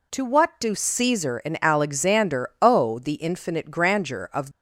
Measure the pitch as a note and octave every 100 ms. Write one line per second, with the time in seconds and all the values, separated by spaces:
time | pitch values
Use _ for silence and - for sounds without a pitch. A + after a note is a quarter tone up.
0 | _ - B3+ C#4+ E4 _ A3+ G3 - -
1 | B3 A#3 D3 A#2+ D3+ D#3+ D#3 D3+ D3 C#3
2 | F3 A3 G3+ C3+ B2 _ A3+ A3+ A#2 A2+
3 | C#3 D3+ D#3+ F3+ - E3 D3+ D3+ F3 G#3
4 | D3 A2 F2 C3 C3+ _